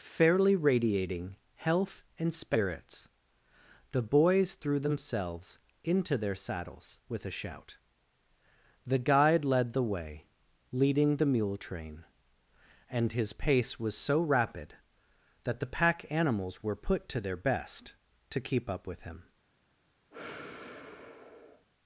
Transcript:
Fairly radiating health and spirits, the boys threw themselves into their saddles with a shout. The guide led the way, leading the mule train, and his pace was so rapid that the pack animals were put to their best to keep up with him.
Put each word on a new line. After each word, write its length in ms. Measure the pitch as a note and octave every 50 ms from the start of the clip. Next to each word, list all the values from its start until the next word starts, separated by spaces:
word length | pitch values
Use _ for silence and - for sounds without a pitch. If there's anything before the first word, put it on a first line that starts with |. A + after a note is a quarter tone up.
Fairly 540 | - - - - E3 D#3+ F3 F#3+ G3 G3 G3+
radiating 800 | F3+ D3+ C#3+ B2+ A#2+ A#2 A2+ G2+ F#2+ F#2 F2 F#2 F2 F2+ F#2+ F#2+ _ _ _ _
health 500 | - - D#3+ E3 F3+ G3 - - - _ _ _
and 160 | - E3 E3+ D#3+
spirits, 720 | - - _ C#3+ A#2 G2+ F#2 E2 - _ - - - - - _ _ _ _ _ _ _ _ _ _ - - - - _ _
the 100 | - C3
boys 540 | A#2 G#2 C#3+ D3 D#3 F3+ F#3 G3 F#3+ F3+ -
threw 240 | _ - D3 C#3+ C#3+
themselves 800 | C3+ D3+ D3 C#3+ - - - G#2+ F#2 F2 E2+ E2+ F2 - - - _ _ _ _ -
into 340 | E3 F3+ F#3+ F3 - D3
their 160 | A2+ G#2+ G2+ F#2+
saddles 680 | - - - G#2+ F2+ F2 - C#2+ - - - - _ _
with 160 | _ A#2 G#2+ -
a 80 | G2
shout. 460 | - - - F#2 - D2 - - - _ _ _ _ _ _ _ _ _ _ _ _ _ _ _ _ _ _ _ _ _ _
The 120 | B2 C3
guide 480 | C3+ A#2+ C#3+ C#3 C#3 D3 D#3 E3 E3 D3
led 300 | C#3 C3 B2+ B2 A#2+ A2+
the 100 | C3+ B2
way, 420 | A2 G2+ F2 D#2+ D#2 D2+ D2+ - _ _ _ _ _ _ _ _ _
leading 460 | - B2+ C3+ C#3 C3+ C#3+ D3 D3 D3 C#3
the 80 | D#3
mule 320 | C#3+ C3 A#2 G#2+ G2 G2+ G2
train, 480 | - - F#2+ E2 D#2+ D#2 D2+ D#2+ E2 _ _ _ _ _ _ _ _ _ _ _ _ - - _ _ _
and 220 | - A#2+ A#2 A2
his 220 | G#2 B2 A2 - -
pace 440 | - - D3+ C#3 B2+ A#2 - - -
was 180 | A2+ A2 -
so 260 | - - - C#3 D#3+
rapid 520 | E3+ D3+ C#3 B2 A#2 - - E2+ D2+ - - - _ _ _ _ _ _ _ _ _ _ _ _ _
that 160 | B2+ A2+ -
the 60 | C3
pack 400 | B2+ - - E3+ E3+ E3 E3 - -
animals 540 | D3 D#3+ E3+ D3 A#2 G2+ F#2+ F#2 - - -
were 120 | G#2+ G2+
put 340 | - - - - A#2 - -
to 100 | - B2
their 160 | F#2+ F#2+ F#2
best 580 | F2+ - C#3 A#2+ F2 C#2 - - - - - - _ _ _ _ _ _ _
to 100 | - C3
keep 300 | B2+ - C3+ A#2+ - -
up 160 | F#2 F2+ -
with 160 | F#2+ E2+ -
him. 280 | - E2 D#2+ E2 - _ _ _ _ _ _ _ _ _ _ _ _ _ _ _ _ _ - - - - - - - - - - - - - - - - - - - - - - - - - - - - - _ _ _ _ _ _